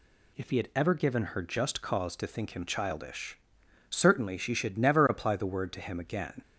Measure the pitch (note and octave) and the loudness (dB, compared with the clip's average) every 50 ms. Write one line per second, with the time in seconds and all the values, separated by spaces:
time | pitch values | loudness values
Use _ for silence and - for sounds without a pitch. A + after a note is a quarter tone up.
0 | _ _ _ _ - _ _ - B2 - - A#2+ G#2 - _ C3+ D3+ F3 F3+ D3 | _ _ _ _ -20 _ _ -12 -6 0 0 0 0 0 _ 2 4 4 2 4
1 | - C#3+ A#2+ A#2+ G#2 - - G2+ F2 E2 - A2+ B2+ C#3+ - - - - A#2+ G2 | 2 2 2 2 -2 0 -2 -6 -4 -2 -2 0 0 0 -2 -6 -2 0 0 0
2 | F2+ F2 - - - - - A#2 G#2+ - - B2+ C3 - - - G2+ F#2+ E2 D2+ | 0 -2 -4 -4 -6 -6 -4 -6 -6 -6 -6 -8 -6 -4 -2 -2 -2 -2 -4 -4
3 | C2 B1+ B1 - - - - _ _ _ _ _ - - - - _ _ - - | -6 -10 -10 -10 -10 -10 -14 _ _ _ _ _ -20 -20 -20 -20 _ _ -2 6
4 | - F3 G3+ E3 A2+ F#2+ F#2 F2+ - - A#2 - - A2 F#2+ A2 A#2 C#3 D3 D#3 | 6 6 6 6 -2 -4 -4 -6 -4 -2 -2 -2 -2 -4 -2 4 4 6 6 6
5 | D3 C3 A2 - - A2 G#2 F#2+ G2+ F#2 F#2+ F#2 F#2 F2 - F#2 - - F#2 F2 | 6 6 4 2 0 0 0 0 -2 -2 -2 -2 -4 -4 -8 -10 -8 -6 -6 -6
6 | E2+ - - G2+ F2 - - - - _ _ | -6 -6 -6 -6 -6 -8 -10 -14 -18 _ _